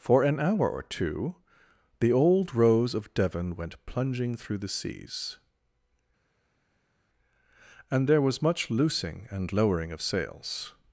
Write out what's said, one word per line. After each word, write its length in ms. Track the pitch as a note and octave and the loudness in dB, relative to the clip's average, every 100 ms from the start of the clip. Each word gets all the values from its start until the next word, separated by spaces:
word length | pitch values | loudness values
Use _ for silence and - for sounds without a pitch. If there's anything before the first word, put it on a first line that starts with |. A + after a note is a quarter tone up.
For 220 | - B2+ | 4 4
an 160 | C#3 C#3+ | 4 2
hour 280 | D3+ G#3+ A2+ | 0 2 0
or 140 | C2 | -2
two 540 | - - E2 D#2 C3 - _ _ _ _ _ _ | -10 -4 -2 -2 -6 -8 _ _ _ _ _ _
the 120 | A#2+ | 2
old 440 | B2 D#3+ F#3+ F#3 | 4 4 4 2
Rose 400 | A#2 A#2 A2+ A#2+ | 4 6 6 2
of 180 | A2 - | -2 -4
Devon 420 | - F#2 E2+ F2 | 0 0 0 -4
went 300 | E2+ E2 - | -6 -10 -12
plunging 500 | - B2 C3+ B2 B2 | -8 -4 -4 -2 -4
through 220 | A#2 - G#2 | -6 -6 -6
the 100 | G2 | -4
seas; 720 | - - - - - - - _ _ _ _ _ _ _ _ _ _ _ _ _ _ _ _ _ _ _ _ _ _ - - - | -6 -8 -10 -12 -10 -10 -12 _ _ _ _ _ _ _ _ _ _ _ _ _ _ _ _ _ _ _ _ _ _ -20 -20 -4
and 200 | C3 C3+ | 0 4
there 120 | D3+ | 4
was 220 | C3+ - | 4 2
much 260 | D3+ E3+ - | 0 0 -2
loosing 600 | A2+ D#3 - E2+ E2+ - | 0 2 0 -6 -10 -10
and 220 | G2 F#2 | -6 -2
lowering 400 | G2 G#2+ F2 E2 | 2 2 2 -2
of 100 | D#2+ | -6
sails. 720 | - G2 C2+ - - - - _ _ | -4 -4 -4 -10 -12 -10 -12 _ _